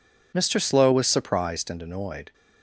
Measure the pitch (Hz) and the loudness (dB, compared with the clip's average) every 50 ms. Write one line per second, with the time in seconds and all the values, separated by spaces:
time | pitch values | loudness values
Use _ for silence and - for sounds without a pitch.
0 | _ _ _ _ _ _ - 180 180 - - - - - - 135 135 131 127 131 | _ _ _ _ _ _ -4 -2 -2 0 0 -2 0 2 4 6 6 6 6 4
1 | 123 - - 139 - - - 90 90 85 85 80 - - 90 85 85 82 87 95 | 2 2 0 -2 0 0 -2 -2 0 -2 -4 -6 -8 -8 -10 -10 -10 -10 -8 -8
2 | 101 92 76 73 73 - _ _ _ _ _ _ | -8 -8 -10 -12 -14 -18 _ _ _ _ _ _